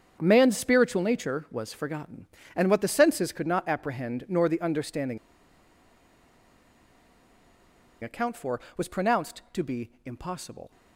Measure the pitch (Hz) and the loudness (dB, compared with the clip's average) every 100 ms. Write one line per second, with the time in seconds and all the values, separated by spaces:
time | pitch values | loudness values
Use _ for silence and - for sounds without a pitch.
0 | _ - 165 226 262 202 - 254 240 190 | _ -4 6 8 6 4 4 4 4 2
1 | 190 240 143 139 151 120 110 - 147 156 | 0 -2 -2 -6 -6 -10 -10 -8 -8 -8
2 | 147 - - - - - 185 208 196 - | -10 -16 -20 -20 -10 0 4 4 2 4
3 | 311 - 170 - 160 180 - 147 147 127 | 4 4 -4 -4 -2 -2 0 -4 -4 -6
4 | 120 120 - 175 170 165 170 156 151 156 | -6 -6 -2 0 2 0 0 -2 -4 -6
5 | 135 113 _ _ _ _ _ _ _ _ | -4 -6 _ _ _ _ _ _ _ _
6 | _ _ _ _ _ _ _ _ _ _ | _ _ _ _ _ _ _ _ _ _
7 | _ _ _ _ _ _ _ _ _ _ | _ _ _ _ _ _ _ _ _ _
8 | 117 - 240 233 135 120 - - - - | -14 -6 -6 -4 -6 -6 -8 -8 -6 -2
9 | 202 226 156 - _ - 139 123 117 _ | 0 0 -2 -14 _ -8 -6 -6 -8 _
10 | 131 120 180 180 - - - _ _ | -16 -12 -10 -10 -12 -16 -20 _ _